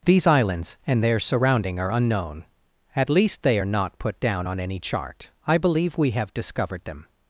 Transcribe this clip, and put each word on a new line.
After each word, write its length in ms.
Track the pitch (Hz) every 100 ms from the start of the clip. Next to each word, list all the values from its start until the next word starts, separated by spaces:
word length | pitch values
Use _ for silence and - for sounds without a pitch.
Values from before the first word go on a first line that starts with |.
These 200 | - 185
islands 520 | 165 147 104 85 82 - -
and 160 | 120
their 160 | 117 113
surrounding 600 | - 127 131 123 92 90
are 120 | 92
unknown 540 | 117 120 107 82 76 - _ _ _ _
at 140 | - 131
least 340 | 156 214 -
they 160 | 143 107
are 80 |
not 340 | 95 104 92 _
put 200 | 113 -
down 300 | 123 98 92
on 140 | 92
any 180 | 92 92
chart; 520 | - 98 65 - - _ -
I 100 | 165
believe 400 | 175 160 175 -
we 140 | 143
have 220 | 113 107
discovered 500 | - - - - 87
them. 220 | - 76 - _